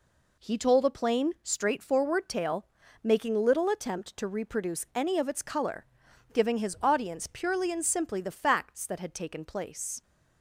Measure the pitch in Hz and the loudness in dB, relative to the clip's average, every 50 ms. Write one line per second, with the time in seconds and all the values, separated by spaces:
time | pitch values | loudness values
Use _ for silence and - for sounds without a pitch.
0 | _ _ _ _ _ _ _ _ - - 226 220 - 254 247 262 254 277 262 - | _ _ _ _ _ _ _ _ -6 -4 -4 0 4 6 6 8 6 4 0 2
1 | - 233 233 247 277 330 349 _ _ - - - - 311 - - - - 277 262 | 0 2 2 2 2 0 -2 _ _ -6 -4 0 0 0 0 -2 -2 2 2 2
2 | 285 285 330 381 392 - - 220 165 156 156 190 - _ _ _ _ - - _ | 2 2 0 -2 -2 -2 -4 -2 0 0 -2 -4 -6 _ _ _ _ -20 -20 _
3 | - 220 220 220 233 226 220 208 214 233 269 311 349 392 427 415 - 247 185 180 | 2 2 2 4 4 0 0 4 4 4 4 4 4 0 0 -2 -2 -6 -6 -6
4 | 202 - - - 220 196 190 214 226 _ - 220 180 180 170 - - _ _ 247 | -8 -12 -10 -8 -6 -4 -4 -6 -6 _ -4 -4 -2 -2 -4 -6 -8 _ _ -2
5 | 277 359 381 339 269 262 277 - - - - 302 262 175 - - - _ _ _ | -2 0 0 0 0 -2 -4 -8 -8 -4 -4 -2 -2 -2 -4 -8 -14 _ _ _
6 | _ _ - _ _ _ _ 247 214 226 240 220 214 196 180 - - 269 294 285 | _ _ -20 _ _ _ _ 2 2 2 2 0 -2 -4 -4 0 2 2 2 2
7 | 226 180 170 160 - - - - - 349 381 370 370 349 339 330 320 - - 359 | 0 -6 -8 -8 -10 -12 -10 -6 -2 -2 0 0 -2 -2 -2 -2 -2 0 0 0
8 | 330 - 214 190 180 185 - - - 294 254 165 - - _ - - - 190 - | -2 -2 -4 -4 -4 -6 -10 -2 2 2 2 2 0 -8 _ -14 -8 -8 -6 -6
9 | 180 165 _ - 180 160 - 156 160 - - 202 180 - - - - - - - | -6 -10 _ -8 -8 -8 -8 -10 -12 -8 -6 -8 -8 -8 -10 -10 -10 -8 -10 -10
10 | _ _ _ _ _ _ _ _ | _ _ _ _ _ _ _ _